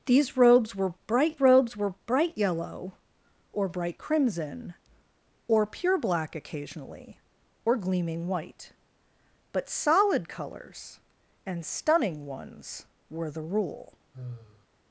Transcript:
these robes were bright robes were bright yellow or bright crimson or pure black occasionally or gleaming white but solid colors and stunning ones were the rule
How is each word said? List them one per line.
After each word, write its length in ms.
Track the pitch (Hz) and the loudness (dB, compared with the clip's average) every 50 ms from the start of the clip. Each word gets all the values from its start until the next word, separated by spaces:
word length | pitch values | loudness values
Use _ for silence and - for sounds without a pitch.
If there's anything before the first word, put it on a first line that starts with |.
| _ | _
these 280 | - 247 277 294 - - | 4 4 4 4 2 4
robes 400 | 254 247 240 240 247 220 214 - | 6 8 8 8 8 6 2 -4
were 200 | 196 190 185 170 _ _ | -2 -4 -4 -4 _ _
bright 300 | - 220 247 294 330 302 - | -2 0 2 2 0 0 4
robes 380 | 269 262 254 262 254 226 - | 6 8 8 8 6 4 -2
were 180 | 208 208 202 185 _ _ | -4 -4 -4 -4 _ _
bright 280 | - 240 269 330 330 - | -2 0 0 0 0 0
yellow 600 | 214 208 190 170 165 165 165 170 - - 190 - _ _ _ _ _ _ _ _ _ _ _ | 0 0 0 0 -2 -4 -6 -8 -10 -10 -12 -14 _ _ _ _ _ _ _ _ _ _ _
or 160 | - 208 196 185 | -4 -4 -2 -2
bright 300 | 165 180 175 175 - _ | -2 -4 -4 -4 -6 _
crimson 760 | - - 311 311 277 240 165 165 156 143 170 85 - 175 - _ _ _ - _ _ _ _ _ _ _ _ _ _ | -4 -2 2 2 2 2 0 -2 -6 -6 -8 -10 -10 -12 -14 _ _ _ -20 _ _ _ _ _ _ _ _ _ _
or 180 | - 226 220 214 | 2 2 2 2
pure 320 | 214 - - - 359 381 | 0 -4 -4 0 0 0
black 380 | 330 254 196 175 165 160 - - | 2 0 0 0 0 -2 -6 -8
occasionally 840 | 156 - - - 147 143 147 - 160 139 - 160 160 - - 202 _ _ _ _ _ _ _ _ _ _ | -12 -10 -8 -8 -8 -8 -8 -12 -12 -12 -12 -14 -16 -16 -18 -20 _ _ _ _ _ _ _ _ _ _
or 120 | 220 254 | 0 0
gleaming 500 | 233 180 185 185 180 175 165 160 165 170 | 2 0 0 0 0 0 -2 -4 -4 -4
white 460 | 180 190 165 151 - - - - - _ _ _ _ _ _ _ _ _ _ _ _ _ _ _ _ | -2 -4 -4 -4 -8 -16 -20 -20 -20 _ _ _ _ _ _ _ _ _ _ _ _ _ _ _ _
but 180 | - 190 180 - | -4 -4 -4 -4
solid 580 | - - - 302 311 381 415 415 359 233 165 - | -8 -2 2 4 4 4 4 4 2 0 -2 -4
colors 720 | - - 151 - - - - - - - - - - _ _ _ _ _ _ _ _ _ _ | -10 -10 -8 -10 -10 -14 -16 -16 -18 -18 -18 -18 -20 _ _ _ _ _ _ _ _ _ _
and 180 | 190 180 170 160 | -8 -6 -6 -6
stunning 600 | - - - - 302 320 339 277 185 156 151 143 | -8 -10 -4 2 2 2 4 2 0 -2 -6 -8
ones 600 | 143 135 143 156 147 - 147 139 - - - - _ _ _ _ _ | -10 -10 -10 -10 -14 -16 -16 -16 -14 -14 -16 -16 _ _ _ _ _
were 220 | 160 165 165 156 | -8 -6 -6 -6
the 140 | 147 160 156 | -6 -8 -8
rule 560 | 165 190 214 196 160 - - - - _ _ _ _ _ 127 127 123 120 113 110 107 104 _ _ _ _ _ _ _ | -2 -2 -2 -2 -2 -6 -10 -16 -20 _ _ _ _ _ -12 -12 -10 -12 -12 -16 -20 -20 _ _ _ _ _ _ _